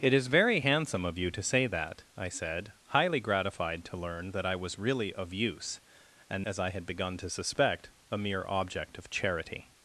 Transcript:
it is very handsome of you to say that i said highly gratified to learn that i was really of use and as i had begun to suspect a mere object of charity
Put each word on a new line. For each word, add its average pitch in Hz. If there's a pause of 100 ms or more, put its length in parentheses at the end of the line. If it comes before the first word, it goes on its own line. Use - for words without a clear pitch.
it 135
is 135
very 180
handsome 139
of 87
you 90
to 101
say 131
that 82 (120)
i 95
said 87 (160)
highly 160
gratified 92
to -
learn 87
that 95
i 92
was 90
really 110
of 90
use 98 (480)
and 95
as 95
i 92
had 90
begun 92
to 90
suspect - (200)
a 107
mere 101
object 92
of -
charity - (140)